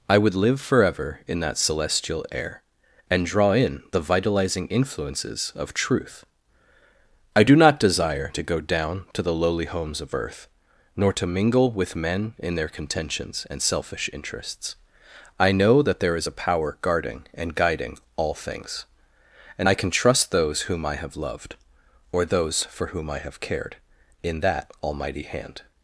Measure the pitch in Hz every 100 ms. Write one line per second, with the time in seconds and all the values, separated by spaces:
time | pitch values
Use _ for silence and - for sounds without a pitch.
0 | - 104 107 92 107 135 - 131 95 78
1 | 71 73 - 85 78 - - 78 76 -
2 | - 80 - - 85 - _ _ _ _
3 | _ 90 85 104 101 98 107 69 - 92
4 | 82 92 104 101 95 95 80 110 135 -
5 | 71 - - - - - - - - 123
6 | - - _ _ _ _ _ _ _ _
7 | _ _ _ - 107 147 160 143 104 85
8 | 82 71 67 - 78 82 78 82 78 95
9 | 90 - 87 82 85 85 78 87 78 76
10 | 71 67 58 - - _ _ _ _ -
11 | 98 - 90 90 110 127 127 104 90 85
12 | 80 95 110 - 90 85 78 - 73 -
13 | 78 - - - - 71 - 85 - 82
14 | - 71 - - - - - - _ _
15 | - - - - 95 98 101 135 143 90
16 | 90 82 80 - - 87 76 - 90 85
17 | 60 58 - - 85 80 87 76 62 -
18 | _ - 78 73 - - - - - _
19 | _ _ _ - - - 95 95 95 -
20 | 123 127 - 92 78 76 - 87 76 73
21 | 78 78 71 58 - - _ _ _ _
22 | _ 90 85 92 80 - - - 85 90
23 | 78 73 - - - 76 - - _ _
24 | _ _ 87 80 95 76 - - 73 73
25 | 69 69 73 73 - - _ _